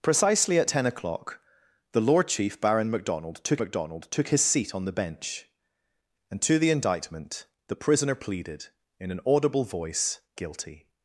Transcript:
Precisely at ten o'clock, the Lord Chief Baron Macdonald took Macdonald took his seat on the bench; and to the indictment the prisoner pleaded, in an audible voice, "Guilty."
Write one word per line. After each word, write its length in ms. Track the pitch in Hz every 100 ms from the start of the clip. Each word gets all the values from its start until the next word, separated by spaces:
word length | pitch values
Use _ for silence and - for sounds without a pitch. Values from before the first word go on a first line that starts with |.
Precisely 560 | - 151 202 214 - 170
at 120 | -
ten 200 | 147 127
o'clock, 540 | - 87 80 - - _ _ _ _ _
the 100 | 117
Lord 280 | 113 165 175
Chief 320 | - 101 -
Baron 280 | 107 110 110
Macdonald 520 | 110 95 82 82 85
took 180 | - 147
Macdonald 520 | 104 92 78 82 -
took 180 | - 147
his 160 | 147
seat 300 | - 147 104
on 120 | 98
the 80 | 95
bench; 580 | 95 90 78 - - - _ _ _ _ _ _ _ _
and 100 | 101
to 160 | - 156
the 140 | 160
indictment 760 | 147 113 87 - 80 76 - - _ _
the 80 |
prisoner 400 | - - 147 139
pleaded, 520 | 131 - 92 87 76 - _ _ _
in 120 | 92
an 100 | 92 127
audible 360 | 143 147 143
voice, 580 | 117 90 80 80 - - _ -
"Guilty." 540 | 85 76 82 76 _ _